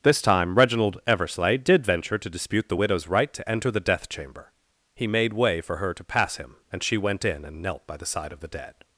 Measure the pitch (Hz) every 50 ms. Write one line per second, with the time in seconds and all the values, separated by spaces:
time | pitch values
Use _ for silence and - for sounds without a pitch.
0 | - 156 147 - - - 98 92 87 90 92 113 131 117 120 117 107 101 92 -
1 | _ - 117 85 87 - - - 87 92 117 131 127 - 185 170 123 101 90 85
2 | - - 107 104 - 92 82 85 - - 101 107 - - 90 85 104 104 98 87
3 | 78 80 90 104 139 147 - - - - - 85 - 127 104 104 87 - 92 85
4 | - - - - 73 67 65 - - _ _ _ _ _ _ _ _ _ _ -
5 | 120 107 107 113 117 113 107 107 120 110 87 82 - - 87 80 98 92 85 -
6 | 95 - - 120 101 - - - 69 62 - _ _ _ - 85 - - - 107
7 | 98 101 101 95 - 104 80 73 76 73 76 80 87 95 80 - _ - 76 73
8 | - - - 87 76 76 - 76 - 78 - - - 117 - _ - _ _